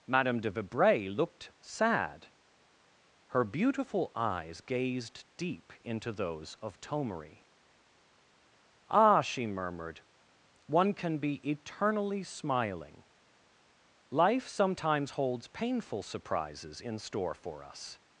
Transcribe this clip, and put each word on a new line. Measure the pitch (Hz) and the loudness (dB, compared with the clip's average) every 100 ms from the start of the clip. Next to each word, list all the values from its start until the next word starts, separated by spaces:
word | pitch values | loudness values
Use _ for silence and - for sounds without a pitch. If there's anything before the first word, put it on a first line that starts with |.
| - | 4
Madame | 131 127 120 | 4 4 2
de | 107 | 0
Vibray | 101 92 120 196 151 95 | -4 -4 4 4 4 0
looked | 104 165 _ - _ | -2 -2 _ -20 _
sad: | - - 226 175 82 71 - _ _ _ _ _ _ _ _ _ _ | -16 0 2 2 -2 -8 -20 _ _ _ _ _ _ _ _ _ _
her | 127 | 0
beautiful | 110 135 247 277 262 202 147 | 2 2 0 0 -2 -2 -2
eyes | - 113 90 80 85 | 0 0 0 -4 -12
gazed | - 123 127 127 113 - - - | -4 -2 0 -2 -6 -14 -20 -8
deep | 175 85 - - | -6 -6 -14 -16
into | - 113 120 | -6 -4 -4
those | 104 90 80 80 | -4 -4 -4 -10
of | - 110 - | -10 -12 -12
Thomery: | - 151 127 85 78 - _ _ _ _ _ _ _ _ _ _ _ _ _ _ _ | -6 -4 -4 -6 -10 -20 _ _ _ _ _ _ _ _ _ _ _ _ _ _ _
"Ah," | 202 220 180 | 8 8 8
she | 135 - 113 | 4 -2 -2
murmured, | 95 90 87 82 80 _ _ _ _ _ _ | -2 -4 -6 -8 -12 _ _ _ _ _ _
"one | - 160 196 | 2 4 4
can | - 175 156 | 2 -2 0
be | 147 143 139 | -2 -2 -4
eternally | 147 - - 208 214 202 196 | -4 -6 0 0 2 -2 -4
smiling; | 185 - 151 127 110 90 73 - - _ _ _ _ _ _ _ _ _ _ | -6 -6 0 2 2 -2 -10 -18 -20 _ _ _ _ _ _ _ _ _ _
life | 139 180 254 - | 4 6 4 -2
sometimes | - 190 180 160 147 143 | 2 2 2 2 2 0
holds | - 131 123 - | 0 0 -2 -8
painful | - 240 247 - 107 | -6 -2 -2 -4 -6
surprises | - 101 - 92 78 73 80 76 | -6 -10 -2 -2 -2 -8 -12 -10
in | 120 110 | -8 -8
store | - 113 90 | -4 -2 -2
for | 73 90 76 | -4 -10 -10
us." | 69 - - - _ _ | -14 -16 -16 -18 _ _